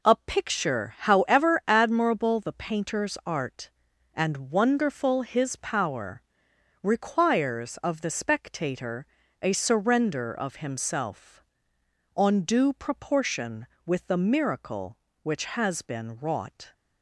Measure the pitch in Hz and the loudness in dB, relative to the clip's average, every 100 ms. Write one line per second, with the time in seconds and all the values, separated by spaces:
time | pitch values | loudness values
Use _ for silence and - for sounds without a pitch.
0 | 220 226 - 392 - - 160 123 107 - | 6 4 2 -4 -2 -4 0 -2 -4 -4
1 | - 196 - 254 330 330 - 214 226 226 | 4 4 6 4 4 0 2 4 4 2
2 | 233 220 226 226 202 - - 214 196 214 | 2 2 0 0 -4 -10 -4 -4 -2 -4
3 | 202 - - 156 127 - - _ _ _ | -4 -6 -4 -2 -4 -8 -20 _ _ _
4 | _ - 160 139 135 170 240 277 294 - | _ -4 -2 -2 -2 2 2 2 0 0
5 | 269 262 233 240 254 - - 214 170 127 | 0 0 0 -2 -2 -6 -4 -2 -2 -4
6 | 98 - _ _ _ _ _ _ 190 226 | -8 -10 _ _ _ _ _ _ -2 -2
7 | - - 339 220 139 117 120 - 175 160 | 0 2 4 4 0 -2 -6 -4 -4 -4
8 | 170 - - 302 - - 151 127 123 117 | -6 -4 -2 -2 -2 -6 -6 -4 -8 -8
9 | - _ _ _ 190 196 - 226 202 240 | -12 _ _ _ -2 0 2 2 4 2
10 | 226 143 117 - 135 - 147 131 - 156 | 2 0 -4 -6 -8 -6 -8 -6 -4 -4
11 | 113 98 - - _ _ _ _ _ _ | -4 -8 -20 -20 _ _ _ _ _ _
12 | _ - 202 202 165 233 277 262 - 277 | _ 2 4 4 2 4 2 0 -6 -8
13 | - 285 - - 117 110 117 _ - 175 | 0 0 0 -4 -6 -8 -14 _ -4 -4
14 | _ 180 190 285 269 131 - 107 92 - | _ 0 2 2 0 -2 -6 -8 -8 -12
15 | _ _ 156 151 - 233 208 170 - 113 | _ _ -4 -4 -4 -2 -2 -2 -8 -8
16 | 113 113 151 143 98 _ - _ _ _ | -8 -8 -4 -4 -6 _ -20 _ _ _